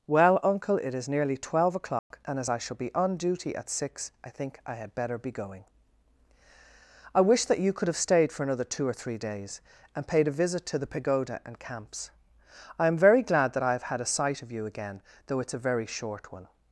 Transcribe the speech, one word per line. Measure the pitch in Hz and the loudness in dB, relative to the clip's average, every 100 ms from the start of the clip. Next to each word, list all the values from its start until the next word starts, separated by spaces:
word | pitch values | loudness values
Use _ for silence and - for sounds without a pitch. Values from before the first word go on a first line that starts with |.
| - | 4
"Well, | 151 175 190 | 6 8 8
uncle, | 190 196 - 202 | 4 0 0 0
it | 135 | 0
is | 127 127 | -4 -2
nearly | 143 143 135 | 0 0 -2
twelve | - 160 180 | 0 2 2
o'clock | 180 - 123 _ - | 0 -4 -6 _ -14
and, | - 135 | -6 -4
as | 127 | -2
I | 120 | -2
shall | - 120 | -4 -6
be | 127 | -4
on | 160 190 180 | 0 0 0
duty | 175 180 - | -2 -2 -4
at | - - | -6 -8
six, | - 143 - - _ | -6 -6 -8 -14 _
I | - | -18
think | - 135 - | -10 -10 -10
I | - | -12
had | 113 107 | -10 -8
better | 127 120 117 | -6 -6 -6
be | 127 | -6
going. | 117 98 95 - _ _ _ _ _ _ _ _ - - - _ - - | -8 -10 -12 -20 _ _ _ _ _ _ _ _ -20 -20 -20 _ -20 0
I | - | 4
wish | 190 240 | 6 4
that | - - | 4 2
you | 190 | 0
could | 190 175 | 0 -2
have | 160 | -2
stayed | - 175 151 | 2 4 4
for | - | 0
another | 139 127 | -4 -2
two | 123 - 135 | -4 -2 -4
or | |
three | 117 127 110 | -4 -8 -6
days, | 110 104 98 - _ - _ | -6 -8 -10 -14 _ -20 _
and | - - | -10 0
paid | 160 151 | 2 2
a | 139 | 2
visit | 175 175 - | 0 -2 -4
to | 147 | -6
the | 135 | -4
pagoda | 143 131 135 127 117 | -4 0 0 0 -8
and | - 113 | -12 -16
camps. | - 117 107 - - _ _ _ _ - - - | -14 -14 -12 -14 -16 _ _ _ _ -20 -18 0
I | 165 | 2
am | 165 | 8
very | 190 247 | 8 8
glad | 233 165 131 | 4 2 2
that | 131 | 0
I | 131 | 0
have | 123 | 0
had | - 123 | -2 -6
a | 120 | -4
sight | - 143 139 | -2 -2 -2
of | 117 | -8
you | 117 107 | -8 -8
again, | - 104 98 _ - - | -8 -10 -12 _ -20 -4
though | 135 | -4
it's | 120 | -2
a | 131 127 | -4 0
very | 120 110 | 0 -2
short | - 110 101 - | -6 -8 -8 -12
one." | 92 92 _ _ | -18 -18 _ _